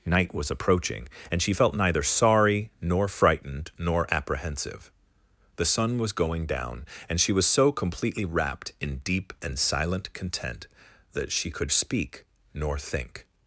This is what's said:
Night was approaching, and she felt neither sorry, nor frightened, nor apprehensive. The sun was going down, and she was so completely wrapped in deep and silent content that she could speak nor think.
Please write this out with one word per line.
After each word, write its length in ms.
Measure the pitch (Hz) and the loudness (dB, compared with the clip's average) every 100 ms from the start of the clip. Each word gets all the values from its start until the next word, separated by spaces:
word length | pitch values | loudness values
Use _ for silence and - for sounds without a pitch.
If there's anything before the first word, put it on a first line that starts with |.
Night 280 | - 90 90 | 4 2 2
was 160 | - - | -2 -4
approaching, 580 | - - 90 - 55 58 - - | 0 4 4 2 -8 -10 -16 -4
and 120 | 87 | -2
she 120 | 104 | 0
felt 240 | 95 123 | 4 2
neither 280 | 104 92 80 | 4 2 2
sorry, 680 | 73 - 113 110 107 104 110 _ | 0 4 6 6 6 2 -4 _
nor 280 | 85 90 101 | 0 2 0
frightened, 640 | - 92 76 69 67 80 - | 6 6 6 -4 -10 -10 -4
nor 300 | 85 85 - | 0 0 0
apprehensive. 800 | 80 - 78 82 73 - - - _ _ _ _ _ _ - | -2 -2 -4 -4 -6 -8 -12 -18 _ _ _ _ _ _ -2
The 80 | |
sun 340 | - - 113 120 | 0 2 0 0
was 140 | 110 | -2
going 320 | - 82 82 | 0 0 0
down, 400 | 80 65 60 60 67 - - | -2 -4 -6 -10 -14 -18 -6
and 100 | 90 | -2
she 140 | - | 2
was 120 | 95 | 4
so 280 | - - 139 | 4 4 4
completely 500 | 139 90 - 117 - | 2 -4 -2 -4 -2
wrapped 480 | 92 82 73 67 - - | -2 0 -2 -4 -12 -8
in 220 | 73 65 | -6 -6
deep 320 | 78 92 92 - | -2 -2 -4 -10
and 180 | 73 65 | -8 -2
silent 540 | - 71 80 92 - | -2 0 0 -2 -6
content 540 | - 92 - 65 57 - _ - - _ | -8 -6 -6 -8 -10 -16 _ -20 -20 _
that 200 | 71 67 | -6 -4
she 180 | - - | -4 -4
could 200 | - 69 | -4 0
speak 580 | - - 120 71 - _ _ _ | 0 0 -2 -4 -10 _ _ _
nor 260 | 73 76 71 | -6 -4 -4
think. 480 | - 73 60 - - _ | -4 -6 -6 -14 -20 _